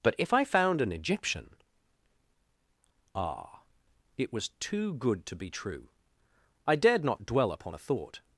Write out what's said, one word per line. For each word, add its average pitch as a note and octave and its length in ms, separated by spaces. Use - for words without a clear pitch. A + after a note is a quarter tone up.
But - 140
if - 160
I C4+ 100
found F#3 380
an G#2+ 100
Egyptian! - 600
Ah, D#2 480
it - 160
was A2 160
too G#3 360
good A2 320
to - 80
be F2 140
true. C#2+ 400
I D3+ 100
dared G#3+ 280
not A2+ 220
dwell A#2+ 260
upon E2+ 240
a E2 60
thought. - 420